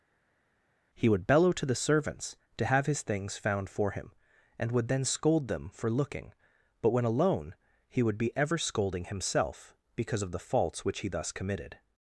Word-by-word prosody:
He 120 - +3
would 100 -3 +3
bellow 175 +3 +7
to 155 - -3
the 125 -4 +1
servants 150 +5 0 0.2
to - - +1
have 135 +1 +4
his 150 -1 0
things 100 -2 -4
found 100 -4 -1
for 100 -2 -1
him, - - -10 0.5
and 115 0 -2
would 120 -1 +1
then 135 0 +1
scold 155 0 +3
them 85 0 -5
for 115 - -4
looking. 135 +5 -3 0.5
But - - +5
when 125 -1 +2
alone 125 - +2 0.3
he 125 - +1
would 110 -2 +1
be 115 0 -1
ever 150 +4 +2
scolding 95 - -1
himself 95 -4 -2 0.2
because 115 -2 -2
of 95 -3 -5
the 90 - -7
faults - - 0
which - - -1
he - - -4
thus - - -4
committed. 100 +1 -6
115 Hz, 185 wpm, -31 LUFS, 100-140 Hz, 0.5 s, bellow